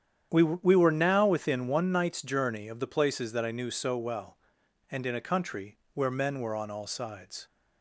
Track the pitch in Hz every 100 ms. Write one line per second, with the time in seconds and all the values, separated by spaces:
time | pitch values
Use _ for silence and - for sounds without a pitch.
0 | _ _ _ 165 165 180 180 190 170 156
1 | 170 196 208 170 - 127 127 147 185 180
2 | 175 - 127 135 127 107 107 113 127 -
3 | 147 - 117 117 117 117 123 - 131 123
4 | 117 113 95 _ _ _ _ _ _ 135
5 | 127 120 - 185 175 104 101 _ _ -
6 | 131 131 139 139 113 107 107 104 104 -
7 | 117 101 90 - - _ _ _